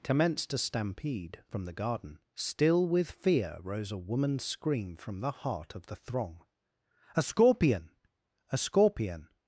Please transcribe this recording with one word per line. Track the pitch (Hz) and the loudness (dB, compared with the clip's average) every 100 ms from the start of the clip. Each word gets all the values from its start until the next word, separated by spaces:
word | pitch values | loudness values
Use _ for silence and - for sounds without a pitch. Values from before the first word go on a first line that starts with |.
Commenced | - 139 170 156 - | 2 2 2 0 -4
a | 139 | -4
stampede | - 120 104 95 151 117 85 - _ | -2 -2 -4 -4 -6 -6 -8 -14 _
from | 98 | -8
the | 90 | -8
garden. | 87 110 113 76 73 _ | -6 -4 -4 -8 -18 _
Still | - - - 156 175 180 | -10 -8 2 4 4 4
with | 175 175 | 2 0
fear, | - 190 156 87 80 | -2 2 2 0 -8
rose | 90 104 98 | -6 -6 -4
a | 101 | -8
woman's | 87 120 143 139 | -4 0 0 -2
scream | - - 156 131 95 | -4 -4 -2 -2 -4
from | 82 - 95 | -10 -8 -4
the | 131 - | -4 -4
heart | 139 90 78 | -4 -4 -6
of | 95 - | -14 -12
the | |
throng: | - - 123 98 82 _ _ _ _ _ _ _ - | -12 -6 -4 -4 -10 _ _ _ _ _ _ _ -2
"A | |
scorpion! | - - 240 240 156 98 80 _ _ _ _ _ _ | 0 6 6 8 4 2 -2 _ _ _ _ _ _
a | 131 | -4
scorpion!" | - 196 208 - 104 82 76 _ | 0 4 4 2 -4 -6 -12 _